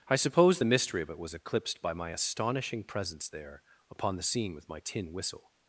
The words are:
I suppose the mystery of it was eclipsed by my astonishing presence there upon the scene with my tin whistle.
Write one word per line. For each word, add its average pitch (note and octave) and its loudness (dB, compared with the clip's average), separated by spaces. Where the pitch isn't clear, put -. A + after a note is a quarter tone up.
I C3 4
suppose F3 6
the B2+ 2
mystery A2+ 4
of D#2+ -6
it D#2+ -10
was E2+ -8
eclipsed - -4
by E2+ -2
my E2+ -6
astonishing A2+ -2
presence F2+ -6
there D2 -12
upon G2 -2
the F2 -6
scene G#2+ 0
with D2 -14
my D#2 -10
tin E2+ -8
whistle. - -6